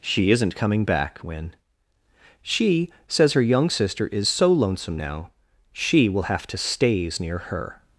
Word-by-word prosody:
She 100 Hz, -2 st, +1 dB
isn't 110 Hz, -6 st, +2 dB
coming 105 Hz, -1 st, 0 dB
back, -, -, -2 dB
Win. 80 Hz, +1 st, -11 dB, 0.9 s
She 175 Hz, -6 st, 0 dB, 0.2 s
says 150 Hz, -3 st, +4 dB
her 135 Hz, -, +3 dB
young 125 Hz, +7 st, +3 dB
sister 100 Hz, -, -1 dB
is 100 Hz, 0 st, -1 dB
so 180 Hz, -, +4 dB
lonesome 95 Hz, -, -1 dB
now, 75 Hz, +2 st, -9 dB, 0.4 s
she -, -, +3 dB
will 100 Hz, 0 st, -2 dB
have -, -, -4 dB
to -, -, -9 dB
stays 90 Hz, -8 st, 0 dB
near 85 Hz, -1 st, -6 dB
her. 90 Hz, -, -9 dB
105 Hz, 160 wpm, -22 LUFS, 85-130 Hz, 0.9 s, says